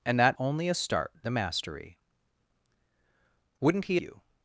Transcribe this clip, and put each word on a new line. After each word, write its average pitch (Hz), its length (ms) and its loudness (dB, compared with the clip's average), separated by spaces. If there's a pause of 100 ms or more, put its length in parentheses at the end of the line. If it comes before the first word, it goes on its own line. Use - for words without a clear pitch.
And 123 140 2
that 127 180 6
only 147 300 -2
a 180 60 0
start - 380 -2 (100)
the 113 80 -4
mastery." 87 680 -4 (1600)
"Wouldn't 175 260 2
he 180 140 0
you?" - 220 -8 (240)